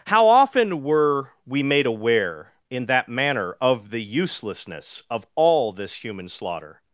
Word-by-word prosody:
How 220 +2 +5
often 240 - +4
were 145 -2 +1 0.2
we 140 +3 -2
made 145 0 +3
aware 115 0 -1 0.2
in 125 -1 -6
that 130 -1 +2
manner 135 +3 -1
of 125 -5 0
the 115 0 -6
uselessness 145 - -6
of 115 -4 -6
all 160 -8 +3
this 100 +1 -10
human 95 -6 -11
slaughter! 90 - -10
135 Hz, 145 wpm, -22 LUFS, 115-155 Hz, 0.2 s, How